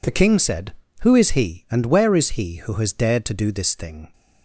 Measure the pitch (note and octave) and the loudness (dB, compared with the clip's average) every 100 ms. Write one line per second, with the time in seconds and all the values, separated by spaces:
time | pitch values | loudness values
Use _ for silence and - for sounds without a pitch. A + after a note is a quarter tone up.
0 | - - G3+ G#3+ - E2 G2 - _ - | -4 2 4 4 0 -4 -8 -16 _ -2
1 | A#3 B3+ G3+ C#3 F#2+ E2 _ A#2+ A#2 F3 | 4 4 4 2 0 -6 _ -4 2 2
2 | A3 F#3 - - F2 E2+ - G#2+ A2 - | 4 0 0 -4 -4 -8 -8 -4 -4 -2
3 | A2+ A#2+ - G#2 G#2+ G2 F2+ - E2 D#2 | 0 0 -4 -4 -2 -2 -6 -6 -12 -14
4 | D#2 _ _ _ | -18 _ _ _